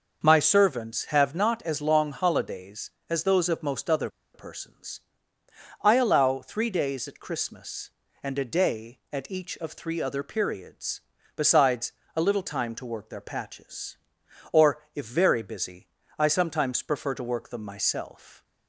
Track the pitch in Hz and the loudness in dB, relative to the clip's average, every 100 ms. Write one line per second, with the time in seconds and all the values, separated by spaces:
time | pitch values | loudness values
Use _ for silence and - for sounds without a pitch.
0 | _ _ 156 156 - 202 196 131 113 - | _ _ 4 6 6 4 4 2 -6 -10
1 | - 147 139 160 214 226 170 147 151 156 | 0 2 2 2 -2 -2 -6 -4 2 2
2 | 151 139 170 147 110 95 95 107 - _ | 2 0 2 2 -2 -8 -10 -14 -16 _
3 | _ 165 190 190 170 160 151 131 - 156 | _ -2 2 2 2 -2 -2 -4 0 0
4 | 117 _ _ - 90 - - _ - - | 0 _ _ -18 -14 -14 -16 _ -16 -16
5 | _ _ _ _ _ - - - 208 247 | _ _ _ _ _ -20 -20 0 4 4
6 | 240 156 135 131 - 208 233 175 139 135 | 6 6 4 2 -4 -4 0 0 0 -2
7 | - - - 165 - 98 - - - _ | -8 -12 -8 -6 -6 -10 -14 -14 -14 _
8 | _ _ 139 135 127 165 190 113 113 123 | _ _ -4 -2 -2 2 0 0 -8 -18
9 | _ 139 135 185 180 - 165 - 165 165 | _ -8 -6 -8 -8 -8 -10 -8 -6 -4
10 | 135 139 143 220 185 101 85 _ - - | -4 -4 -4 -2 -2 -4 -10 _ -10 -10
11 | _ _ _ - 147 160 135 120 - _ | _ _ _ -2 4 6 6 2 -6 _
12 | _ - 175 202 180 147 117 113 123 113 | _ 0 2 0 -2 -4 -4 -6 -6 -8
13 | - 104 - 131 107 - - - - - | -8 -12 -8 -8 -8 -14 -16 -14 -14 -16
14 | _ _ _ - - 160 156 - _ - | _ _ _ -20 2 6 6 4 _ -10
15 | 113 127 185 123 104 104 - 90 _ _ | -4 2 4 2 -2 -8 -8 -10 _ _
16 | _ - 151 190 170 160 131 123 - 143 | _ -2 0 2 0 0 -2 -2 -4 -4
17 | 143 131 123 120 - 113 104 101 - 139 | -2 -4 -4 -4 -4 -10 -10 -4 -4 -4
18 | - - - - _ _ | -8 -14 -20 -20 _ _